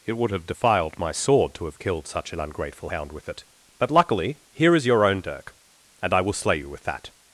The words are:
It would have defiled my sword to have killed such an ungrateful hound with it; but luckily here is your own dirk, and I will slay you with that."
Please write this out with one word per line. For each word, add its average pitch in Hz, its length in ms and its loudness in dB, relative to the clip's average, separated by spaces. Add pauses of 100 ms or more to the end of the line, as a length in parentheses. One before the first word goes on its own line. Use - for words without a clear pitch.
It 113 80 -4
would 117 180 0
have 87 160 -4
defiled 90 500 2
my 82 140 -2
sword 110 440 2
to 87 100 -8
have 76 140 -10
killed 85 280 -4
such - 260 -8
an 85 60 -8
ungrateful 76 500 -8
hound 78 240 -6
with 76 160 -14
it; - 160 -14 (360)
but 123 140 0
luckily 127 460 2 (120)
here 170 240 4
is 147 100 2
your 117 200 6
own 98 160 4
dirk, 71 340 -12 (480)
and 90 100 0
I 92 80 4
will 98 120 0
slay 95 240 0
you 71 120 -8
with 69 140 -14
that." - 280 -8 (220)